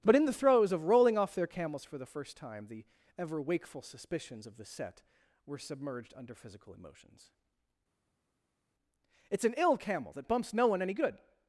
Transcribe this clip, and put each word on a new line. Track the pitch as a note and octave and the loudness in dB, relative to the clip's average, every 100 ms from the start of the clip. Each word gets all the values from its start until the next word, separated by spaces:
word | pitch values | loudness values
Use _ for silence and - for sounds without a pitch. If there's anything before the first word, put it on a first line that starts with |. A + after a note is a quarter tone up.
But | G#3 | 8
in | C4 | 6
the | D4+ | 6
throes | - C4+ B3 G3+ | 4 4 6 4
of | F3 | 0
rolling | D#3+ A#3+ B3 G#3+ | 4 6 6 4
off | G3 | 0
their | - F3 | -2 -4
camels | F3+ E3 D3 | -4 -6 -6
for | - D3 | -10 -12
the | B2+ | -10
first | D3+ C#3 - | -10 -12 -14
time, | C3+ G#2+ G#2 | -14 -12 -12
the | A2+ - _ _ - | -14 -16 _ _ -10
ever | E3+ D#3 | -6 -4
wakeful | C#3 E3+ - C#3+ | -2 -2 -4 -16
suspicions | - B2+ - E3 - A2+ A2 | -14 -18 -8 -8 -8 -14 -14
of | G#2 | -16
the | G#2 | -16
Set | - G2+ - _ _ _ _ - | -10 -10 -12 _ _ _ _ -14
were | C#3+ | -14
submerged | - C#3+ C#3+ B2 A2 - | -12 -10 -8 -10 -12 -18
under | A#2+ | -16
physical | A#2 A#2 G2 - | -16 -18 -18 -18
emotions. | F#2+ E2 - - A2+ - _ _ _ _ _ _ _ _ _ _ _ _ _ _ _ _ _ _ _ _ | -18 -18 -20 -20 -20 -20 _ _ _ _ _ _ _ _ _ _ _ _ _ _ _ _ _ _ _ _
It's | G3 | 0
an | A3+ B3+ | 0 4
ill | F4 C4+ | 4 4
camel | - F3+ F#2+ | 0 -4 -6
that | C#3 - | -12 -2
bumps | A#3+ - | -2 0
no | G#3+ A#3+ | 2 2
one | F#3 | 2
any | F#3 | -2
good! | G3+ B3 - _ _ | 0 -2 -2 _ _